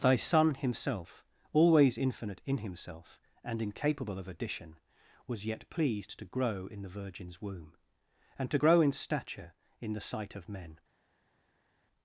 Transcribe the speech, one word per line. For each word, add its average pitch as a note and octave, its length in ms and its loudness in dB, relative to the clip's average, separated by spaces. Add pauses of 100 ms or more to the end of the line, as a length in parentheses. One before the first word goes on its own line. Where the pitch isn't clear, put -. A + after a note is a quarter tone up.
Thy C3 140 6
Son D#3 400 4
himself, A#2+ 680 -4 (300)
always D3+ 420 8
infinite A#2 480 -4
in C#3 140 0
himself, F2+ 640 -8 (220)
and A#2 180 -4
incapable G#2+ 560 -2
of F2+ 100 -8
addition, E2+ 520 -8 (480)
was G#2+ 180 -6
yet A2 240 -6
pleased A#2 480 -2
to - 80 -10
grow G#2+ 400 -2
in G2+ 160 -8
the F#2+ 80 -8
Virgin's F#2 500 -10
womb, F#2 360 -8 (600)
and - 120 -4
to D3+ 80 0
grow D#3+ 260 6
in C#3+ 120 4
stature - 600 -6 (260)
in G#2+ 120 -4
the - 140 -4
sight G#2+ 300 -6
of F#2+ 120 -12
men. E2+ 300 -10 (1300)